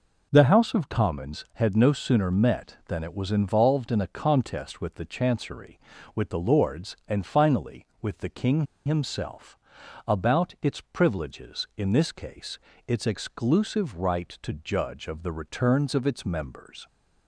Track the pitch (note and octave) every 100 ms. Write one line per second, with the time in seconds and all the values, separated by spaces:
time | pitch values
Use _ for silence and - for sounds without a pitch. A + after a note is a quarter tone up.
0 | _ _ _ C#3+ C3 G#3 - G#3 D3 -
1 | G2+ C#2+ C#2 D2+ - - A2+ G#2+ C3 C#3+
2 | - A#2+ F#2 F#2 A#2+ - - - - E2+
3 | E2 F#2 F#2 G#2 G2 G#2+ B2 C#3 A#2 A2+
4 | F#2+ - D#3 C#3+ - D2 - - E2+ -
5 | E2 - B2+ A#2+ - - G#2 - _ -
6 | - - G#2 F2+ F2 D3+ E2+ D2 F#2 -
7 | _ G#2 F2+ D3 D#3 A#2+ C2 C#2 _ _
8 | A2 - F#2+ - B2 D3+ D3+ _ C#3 D#3
9 | - - D#2 - - _ _ - - -
10 | - G#2 A2+ D3 F3+ - C#3+ - _ -
11 | F3 G2 D2 - B1 - - - G2 A#2+
12 | E3 - - - - - _ _ - A#2+
13 | A#2+ G2+ - - A#2+ F3+ G#3 G#3+ F3 E2
14 | F#2 F2 F2 - - D#2 - F#2+ D#2 C#2+
15 | - D#2+ F2 D#2 D2+ - B2 C3 C#3+ C#3
16 | C3+ - - E2+ C#2 A#1+ - - - _
17 | _ _